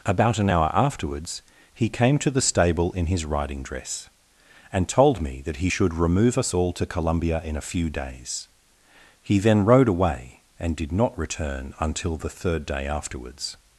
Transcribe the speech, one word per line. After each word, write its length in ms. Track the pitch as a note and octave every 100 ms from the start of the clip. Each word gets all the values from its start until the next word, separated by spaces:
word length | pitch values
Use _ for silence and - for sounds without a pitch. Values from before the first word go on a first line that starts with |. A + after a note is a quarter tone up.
About 340 | - F#2+ A2 G#2+
an 100 | G2+
hour 240 | F2 D#2
afterwards 680 | F#2+ C3+ - D2+ C#2+ E2+ - _ _ _
he 160 | - A2
came 300 | - B2 C#3+
to 120 | D#3
the 100 | C3
stable 520 | - - F2 E2+ F2
in 140 | F#2 E2
his 180 | F#2
riding 380 | D2+ D2 C#2 C#2
dress; 460 | C2 C2 - - - _ _ _ _ - -
and 160 | F#2+ E2+
told 340 | - D3 F#2+
me 200 | D2 C2
that 160 | D2 C#2+
he 120 | F#2
should 260 | - F#2+
remove 440 | D#2+ E2+ F2+ A#2 B2+
us 160 | A#2
all 200 | F2+ F2+
to 140 | - -
Columbia 540 | F2+ D#2+ E2 E2 D#2+
in 140 | D#2+ D2+
a 40 |
few 280 | - F2+ E2
days. 600 | D2 C2 B1+ B1 - - _ _ _ _ - - _
He 160 | - G2+
then 260 | A2 G#2+
rode 240 | G2+ C3 A#2+
away, 540 | F2 F#2 B1+ B1+ - _ _
and 180 | E2+ D#2+
did 160 | D2+
not 240 | F2+ B2 -
return 580 | D2+ - D#2 C2+ C#2 -
until 380 | D#2 D2+ F2 D#2
the 120 | E2
third 360 | - F#2 D#2+
day 220 | D2 C#2 C#2
afterwards. 680 | D2 - C2+ B1 - - - _